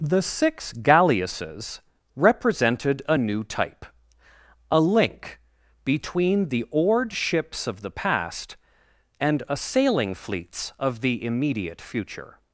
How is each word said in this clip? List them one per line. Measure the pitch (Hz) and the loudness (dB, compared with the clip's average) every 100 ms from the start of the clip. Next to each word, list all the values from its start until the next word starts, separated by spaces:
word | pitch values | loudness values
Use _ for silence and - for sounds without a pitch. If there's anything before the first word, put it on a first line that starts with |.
The | 147 185 | 2 0
six | - - 311 - - | 0 0 0 0 -12
galleasses | 117 117 156 180 107 90 - 82 80 - - _ _ _ | -2 6 6 6 2 0 -6 -10 -10 -14 -16 _ _ _
represented | - 185 - 247 190 117 117 139 139 - | 4 4 4 -2 2 2 2 0 -2 0
a | 156 | 2
new | 110 107 | 2 -2
type, | 110 - 90 _ - _ _ _ - - - _ _ | -4 -4 -4 _ -20 _ _ _ -20 -20 -20 _ _
a | 160 | 2
link | 160 220 156 - - - _ _ _ _ | 4 4 2 -2 -18 -20 _ _ _ _
between | - 147 - 180 180 202 175 | -2 -2 -2 0 2 2 0
the | 123 117 | -2 0
oared | 151 175 226 247 | 0 2 2 0
ships | - - 165 151 - - | -4 -2 -2 -4 -8 -8
of | 95 | -8
the | 98 | -10
past | - 196 123 85 - - - _ _ _ _ _ _ | -6 -2 0 -2 -10 -14 -20 _ _ _ _ _ _
and | 143 147 - | 0 0 -2
a | 143 | -6
sailing | - 262 277 185 101 | 0 0 2 2 -2
fleets | 95 - 95 87 - - - | -4 -4 -6 -6 -12 -12 -4
of | 135 117 | -4 -2
the | 127 120 | -2 -2
immediate | 117 120 147 110 87 85 | -2 -2 -2 -2 -6 -10
future. | - 117 98 - - - _ | -6 -6 -6 -12 -16 -20 _